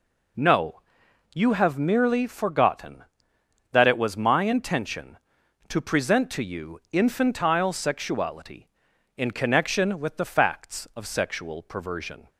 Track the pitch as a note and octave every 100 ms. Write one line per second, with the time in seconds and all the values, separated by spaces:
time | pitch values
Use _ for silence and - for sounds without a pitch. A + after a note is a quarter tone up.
0 | _ _ _ A#2 D#3+ B2 D#2+ - _ _
1 | _ _ _ D#3 A#3 G3 F#3 C#3 D3+ A3
2 | B3 A#3+ B3 - G3+ C#3+ A2+ - D2+ C#2
3 | - _ _ _ _ _ _ B2 B2 A2+
4 | A2+ G2+ A2 C#3+ G3+ A#3+ - D#3 G2+ -
5 | C2 - _ _ _ _ _ D#3+ - D#3
6 | C3 A3+ C4 - G2 E2+ D#2 E2 _ E3
7 | A#3 - B3+ A#3+ E3+ E3 F#3+ - D3+ C#3
8 | - B2+ E2+ D#2 - C2+ _ _ _ _
9 | _ - B2 - B2 C3+ - - F#3+ F#3
10 | D3+ - F3 - G#2 D#2 - - - -
11 | G#2 - F#2 - E2+ D#2+ - G2+ F2+ F2
12 | - B1+ B1+